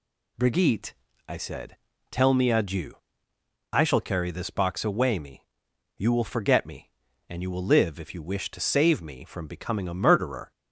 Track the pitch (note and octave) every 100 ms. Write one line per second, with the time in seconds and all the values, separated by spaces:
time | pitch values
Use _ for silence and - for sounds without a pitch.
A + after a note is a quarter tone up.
0 | _ _ _ - B2 D3+ F3 A2+ - _
1 | _ _ - E2+ - C#2 A#1 - _ _
2 | _ - C3+ C3 B2+ A2+ G2+ F#2+ C#2+ -
3 | _ _ _ _ _ _ _ A#2 D#3 A#2+
4 | - F#2+ F2 E2+ F2+ - F#2 - A2 G2+
5 | B2+ F#2+ C#2+ C2 _ _ _ _ _ _
6 | G#2 A#2+ A2+ A#2+ G#2+ B2+ D#2+ C#2 _ _
7 | _ _ _ F2 F#2 F2+ F#2 D3 F2+ D2+
8 | D#2+ F2 D#2 G2+ - - - C#3 E3 C3+
9 | D#2+ B1+ - F2+ D#2 E2+ - G#2+ F2+ F2
10 | B2 D#3 D#2 C2 - _ _